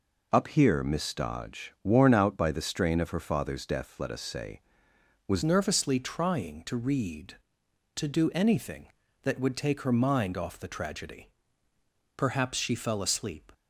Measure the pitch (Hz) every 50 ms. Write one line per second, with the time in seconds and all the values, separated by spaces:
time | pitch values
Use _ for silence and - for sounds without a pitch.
0 | _ _ _ _ _ _ - 120 - - - 147 143 117 80 69 65 71 76 73
1 | - - - - 67 58 58 60 57 55 - - - - _ _ _ 95 110 127
2 | 135 135 123 107 98 104 - - 82 80 69 78 - - - - 95 82 82 85
3 | 85 - - 82 - - 80 73 69 65 67 67 - - 73 65 - - - -
4 | 73 62 58 58 - - - 65 55 52 52 - _ _ _ _ _ _ _ _
5 | _ _ _ _ _ - 98 90 - 156 175 196 196 - 180 - - 147 131 127
6 | 127 - - - 165 185 180 139 90 76 76 78 - - 127 120 117 131 143 135
7 | 110 87 78 76 90 - - - _ _ _ _ _ _ _ _ _ _ _ -
8 | - 147 135 165 160 151 - 160 196 226 214 135 - - 76 67 73 - _ _
9 | _ _ _ _ _ 135 - - 127 131 127 - - 147 139 143 - 135 120 117
10 | 123 135 139 131 104 92 90 95 85 - - - - 92 - - 90 76 - -
11 | - - - - - _ _ _ _ _ _ _ _ _ _ _ _ _ _ _
12 | _ _ _ - 143 127 120 135 131 127 - - - - 120 - - 120 110 101
13 | 92 - - - - 104 78 78 _ - _ _ _